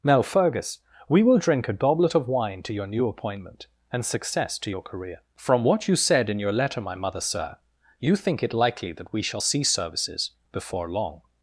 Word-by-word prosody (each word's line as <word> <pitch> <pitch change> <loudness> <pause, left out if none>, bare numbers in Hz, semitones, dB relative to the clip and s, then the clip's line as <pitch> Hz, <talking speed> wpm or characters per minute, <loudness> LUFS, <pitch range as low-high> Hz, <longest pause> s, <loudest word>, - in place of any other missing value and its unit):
"Now, 140 -3 +6
Fergus, 180 +6 +1 0.3
we 180 +8 +7
will 250 +1 +7
drink 160 - +1
a 115 - -1
goblet 160 - +3
of 155 -6 +3
wine 110 -8 -2
to 115 - -7
your 100 -1 -5
new 115 +5 0
appointment, 100 -3 -9 0.2
and - - -3
success - - -2
to 105 - -6
your 95 -2 -6
career." 90 -1 -12
"From 125 -3 +2
what 215 - +2
you 185 - +4
said 165 - +4
in 105 -1 -2
your 100 -1 -1
letter 130 +3 -1
my 95 -5 -7
mother, 95 0 -6
sir, - - -3 0.4
you 170 +10 +3
think 195 -4 -2
it - - -1
likely 115 -6 0
that 75 - -16
we 110 - -2
shall - - -3
see 145 - +2
services, 135 - 0 0.2
before 85 -2 -6
long?" 85 - -5
120 Hz, 205 wpm, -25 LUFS, 100-160 Hz, 0.4 s, we